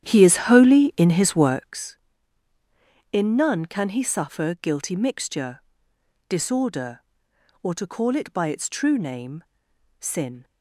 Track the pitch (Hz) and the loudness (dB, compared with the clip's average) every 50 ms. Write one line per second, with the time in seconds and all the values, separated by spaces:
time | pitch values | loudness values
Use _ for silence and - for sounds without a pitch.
0 | _ - - 214 190 175 - - - - 240 247 254 254 277 285 285 - _ - | _ 2 6 8 8 8 6 2 2 6 6 8 8 8 6 6 4 2 _ 2
1 | 170 175 165 180 202 - - 165 151 131 127 - _ _ - - - - - _ | 2 4 4 2 0 0 2 2 2 2 2 -4 _ _ -16 -16 -16 -16 -18 _
2 | _ _ _ _ _ _ _ _ _ _ _ _ _ _ _ _ _ _ _ _ | _ _ _ _ _ _ _ _ _ _ _ _ _ _ _ _ _ _ _ _
3 | _ _ - 202 202 214 220 254 311 311 226 165 160 170 - 202 202 196 196 262 | _ _ -2 -2 0 0 0 0 0 0 0 -4 -6 -6 -6 -6 -6 -4 -4 -4
4 | 254 - - - 147 - - - 156 160 175 _ - 165 151 143 - - 180 185 | -4 -4 -4 -6 -6 -8 -6 -6 -6 -6 -6 _ -4 -4 -4 -4 -4 -8 -6 -4
5 | 226 269 - - - - - 147 135 127 123 _ _ _ _ _ _ _ _ _ | -4 -4 -4 -6 -12 -8 -8 -8 -8 -8 -12 _ _ _ _ _ _ _ _ _
6 | _ _ _ _ _ _ 190 165 - - 254 262 262 233 - 143 127 123 120 _ | _ _ _ _ _ _ -6 -6 -4 -4 -4 -4 -4 -4 -6 -8 -10 -10 -12 _
7 | _ _ _ _ _ _ _ _ _ _ _ _ - 185 170 - 202 175 - - | _ _ _ _ _ _ _ _ _ _ _ _ -8 -8 -6 -6 -8 -10 -6 -4
8 | 226 247 254 302 - - _ 185 170 156 147 - - - - - 277 294 294 247 | -2 -2 -2 -4 -6 -6 _ -4 -4 -4 -4 -6 -10 -10 -6 -2 -2 0 0 0
9 | 175 135 127 123 120 127 143 165 _ _ _ _ _ _ _ _ _ _ _ _ | -4 -6 -8 -10 -12 -12 -14 -16 _ _ _ _ _ _ _ _ _ _ _ _
10 | - - - 175 147 123 123 123 127 _ _ _ | -12 -8 -6 -6 -6 -8 -10 -16 _ _ _ _